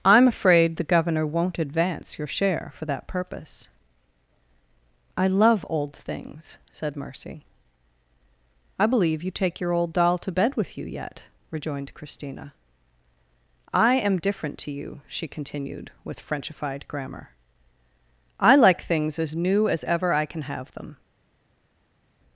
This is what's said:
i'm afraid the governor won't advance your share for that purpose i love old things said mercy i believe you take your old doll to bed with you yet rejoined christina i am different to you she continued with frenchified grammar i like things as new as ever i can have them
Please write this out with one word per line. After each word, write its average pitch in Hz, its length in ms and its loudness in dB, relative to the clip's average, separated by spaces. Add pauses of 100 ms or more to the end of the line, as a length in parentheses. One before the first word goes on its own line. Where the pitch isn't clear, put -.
i'm 233 240 8
afraid 170 500 4
the 170 60 -4
governor 160 440 2
won't 170 320 -2
advance 160 580 -2
your 147 100 -6
share 180 480 -2
for - 100 -8
that 143 220 -4
purpose - 640 -8 (1500)
i 185 120 2
love 202 420 4
old 147 260 -2
things - 640 -10 (140)
said 151 260 -6
mercy 131 460 -10 (1400)
i 214 80 4
believe 175 340 2
you 180 80 -4
take 180 300 -2
your 175 140 0
old 170 200 0
doll 175 260 4
to - 120 -6
bed 202 240 0
with - 200 -4
you 139 120 -8
yet - 400 -10 (240)
rejoined 143 420 -6
christina 143 600 -12 (1200)
i 226 200 4
am 202 220 2
different 180 440 -2
to - 120 -8
you 139 360 -8
she - 200 -8
continued - 640 -8 (140)
with - 160 -8
frenchified 143 680 -6
grammar - 460 -10 (1080)
i 220 160 8
like 214 260 8
things 151 380 -2
as 156 160 -4
new 190 320 2
as - 160 0
ever 170 300 0
i 151 120 0
can 156 180 -8
have 131 320 -8
them - 200 -12 (1400)